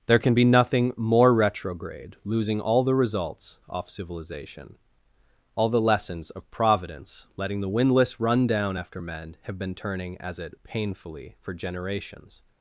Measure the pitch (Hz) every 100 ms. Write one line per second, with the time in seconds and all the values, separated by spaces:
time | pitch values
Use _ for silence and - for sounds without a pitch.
0 | - 117 131 117 123 123 123 127 123 117
1 | 113 113 127 117 104 - 95 87 90 78
2 | - - 101 113 107 107 104 120 127 131
3 | 123 101 82 - - - _ 90 - -
4 | 87 85 78 76 69 - 71 - _ _
5 | _ _ _ _ _ - 110 117 110 107
6 | - 85 78 - _ - 113 104 85 76
7 | - - - - 98 101 98 110 131 127
8 | 123 - 113 120 123 107 101 92 87 92
9 | 85 80 80 80 - 95 95 92 104 95
10 | 90 90 90 87 82 - - 113 104 95
11 | 85 78 64 _ - 87 92 90 92 98
12 | - - 76 - _ _